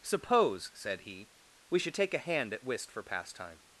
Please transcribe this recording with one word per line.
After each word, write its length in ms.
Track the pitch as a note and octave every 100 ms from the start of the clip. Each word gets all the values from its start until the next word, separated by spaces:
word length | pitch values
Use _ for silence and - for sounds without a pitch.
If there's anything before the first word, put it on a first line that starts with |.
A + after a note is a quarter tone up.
"Suppose," 680 | - G3 - A#3+ D#3+ F#2 -
said 280 | - G#2+ F#2
he, 300 | G#2+ F#2+ G#2 _ - - -
"we 100 | F3
should 140 | F3
take 200 | - G3
a 60 | D3+
hand 340 | E3+ D#3+ A2+
at 100 | G#2+
whist 280 | B2+ A#2 -
for 120 | A2+
pastime. 580 | G2 F#2 F2 - F2 E2 - -